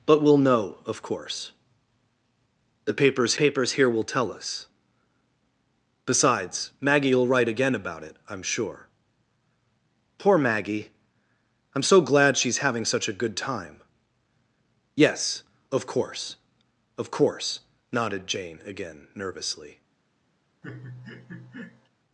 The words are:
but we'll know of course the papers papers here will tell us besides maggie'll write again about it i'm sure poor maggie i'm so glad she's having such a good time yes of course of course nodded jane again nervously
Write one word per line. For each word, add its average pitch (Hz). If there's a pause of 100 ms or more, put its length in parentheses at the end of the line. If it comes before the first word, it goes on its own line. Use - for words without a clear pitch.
but 151
we'll 147
know 123
of 110
course - (1300)
the -
papers 127
papers 139
here 131
will 113
tell 120
us - (1400)
besides 120 (100)
maggie'll 135
write 123
again 127
about 90
it 78 (140)
i'm 95
sure 90 (1300)
poor 196
maggie 107 (840)
i'm 135
so 190
glad 139
she's 113
having 117
such -
a 113
good 104
time 90 (1200)
yes - (260)
of 131
course - (600)
of -
course - (320)
nodded 101
jane 87
again 87
nervously 82 (2250)